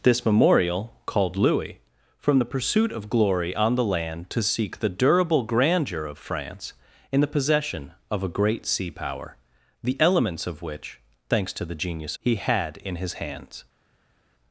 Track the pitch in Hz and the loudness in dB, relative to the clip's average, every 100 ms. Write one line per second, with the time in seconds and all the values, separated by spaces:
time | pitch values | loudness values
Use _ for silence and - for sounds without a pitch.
0 | 127 117 117 107 156 139 87 87 113 - | 4 4 4 4 6 4 2 -2 -6 -10
1 | - 104 92 92 123 139 82 92 _ _ | -4 0 0 2 2 2 -4 -12 _ _
2 | _ _ - 139 120 135 - 214 226 117 | _ _ 2 2 2 -2 0 0 0 -4
3 | 104 117 104 92 87 95 110 123 113 87 | -2 2 4 2 0 0 2 2 0 0
4 | 82 82 87 120 104 - 101 - 107 92 | -2 -6 -4 -4 -2 -2 -4 -2 -4 2
5 | 131 180 170 156 110 113 143 180 123 85 | 2 4 2 0 2 2 2 2 0 -4
6 | 76 73 - 80 69 - - - _ _ | -6 -10 -6 -6 -6 -12 -14 -16 _ _
7 | _ 135 143 151 135 151 147 82 73 - | _ 0 2 0 2 0 0 -8 -10 -16
8 | _ 104 92 85 104 113 - - 90 - | _ -4 -2 2 2 0 -4 -4 -4 -6
9 | 73 67 67 - _ _ _ _ 120 135 | -6 -6 -10 -16 _ _ _ _ -4 2
10 | 165 185 113 85 - 78 82 76 - - | 4 4 2 -2 -6 -4 -6 -8 -12 -18
11 | _ _ _ 110 95 - 82 80 90 82 | _ _ _ 0 0 -4 -6 -4 -4 -4
12 | 76 - 127 110 - 110 82 76 98 87 | -6 -2 0 0 0 0 -2 -8 -8 -4
13 | 90 - 78 69 - - - _ _ _ | -4 -6 -8 -8 -14 -18 -20 _ _ _
14 | _ _ _ _ _ | _ _ _ _ _